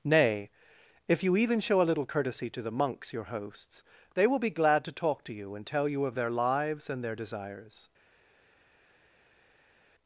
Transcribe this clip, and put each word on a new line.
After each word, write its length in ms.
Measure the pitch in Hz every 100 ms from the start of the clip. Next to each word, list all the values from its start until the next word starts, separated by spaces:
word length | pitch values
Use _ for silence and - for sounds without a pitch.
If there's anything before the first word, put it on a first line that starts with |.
Nay, 460 | 143 156 123 107 101 _ _ - - _ -
if 160 | 170
you 140 | 185 185
even 220 | 226 226
show 220 | - 190
a 20 |
little 220 | 170 156
courtesy 440 | 135 151 131 - 120
to 120 | -
the 100 | 113
monks, 420 | 117 143 - -
your 120 | 120
hosts, 580 | 98 113 104 - - - _ - _
they 100 | -
will 140 | 214 269
be 100 | 226
glad 340 | 160 156 151
to 60 | 151
talk 320 | - 165 135
to 80 | -
you 220 | 107 98
and 120 | 104 104
tell 220 | 147 143
you 180 | 139 139
of 100 |
their 160 | 120 117
lives 600 | 120 123 135 151 151 -
and 140 | 131
their 120 | 120
desires. 760 | 110 107 107 98 101 110 - - _ _ _ _ _ _ _ _ _ _ _ _ _ _ _ _ _ _ _ _ _